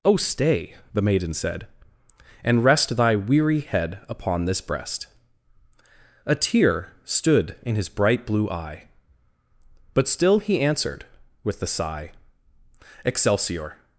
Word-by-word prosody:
"Oh 200 0 +6
stay," 155 -2 0 0.2
the 105 - 0
maiden 95 -5 +1
said, 75 - -5 0.8
"and 120 0 +3
rest 135 -1 +5
Thy 115 -2 +4
weary 150 +9 +2
head 95 - -3
upon 90 -6 -3
this 95 +1 -1
breast!" 95 - -6 1.2
A - - +3
tear - - +2
stood - - +2
in 115 -2 -3
his 100 -5 -3
bright 110 +7 +1
blue 105 -2 0
eye, 80 -4 -9 1.1
But 135 0 +2
still 175 +10 +4
he 205 -3 0
answered, 150 +1 -1 0.4
with - - -4
the - - -5
sigh, 80 -2 -4 0.9
Excelsior! 80 -3 0
110 Hz, 125 wpm, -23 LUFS, 90-145 Hz, 1.2 s, Oh